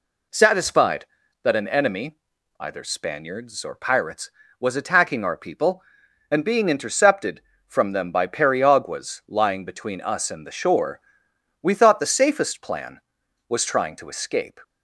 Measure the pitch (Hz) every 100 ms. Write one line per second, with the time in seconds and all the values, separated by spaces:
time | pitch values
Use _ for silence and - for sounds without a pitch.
0 | _ _ _ - 214 202 - 160 110 76
1 | - _ _ _ 123 107 101 139 139 95
2 | 139 _ _ _ _ _ 76 73 67 -
3 | 82 76 80 101 120 107 - - - 127
4 | 80 - - _ _ _ 127 131 131 180
5 | 175 123 95 80 90 - 160 180 _ _
6 | _ _ _ 151 156 233 196 139 117 -
7 | 202 196 98 82 _ _ _ - 101 98
8 | 90 90 92 - 143 127 135 139 98 73
9 | - - _ 104 107 95 90 - 110 92
10 | 90 104 - 82 73 - 180 151 73 -
11 | _ _ _ _ _ _ 165 196 226 208
12 | 147 - 277 294 156 - - 82 64 65
13 | _ _ _ _ _ 117 - 120 82 -
14 | 71 - - - - - - _